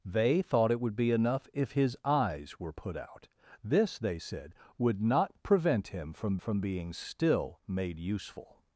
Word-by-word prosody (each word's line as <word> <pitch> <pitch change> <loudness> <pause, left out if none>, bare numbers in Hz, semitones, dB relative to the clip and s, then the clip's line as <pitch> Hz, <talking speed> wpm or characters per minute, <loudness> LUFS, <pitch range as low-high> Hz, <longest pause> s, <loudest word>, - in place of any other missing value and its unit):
They 110 - +3
thought 115 -10 +3
it 120 0 +1
would 115 -4 -2
be 120 0 +2
enough 120 +4 +2
if 140 -4 -2
his 135 -2 +2
eyes 130 - 0
were - - -8
put - - -9
out. - - -12 0.4
This, 190 - +2
they 105 -7 -2
said, - - -10 0.2
would 115 -4 +1
not 125 - +2
prevent 170 - +3
him 80 -5 -8
from 100 +2 -2
from 100 +1 -2
being 90 -4 -4
still - - 0
made 95 -3 -3
useful. 95 +4 -7
115 Hz, 170 wpm, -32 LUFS, 95-135 Hz, 0.4 s, They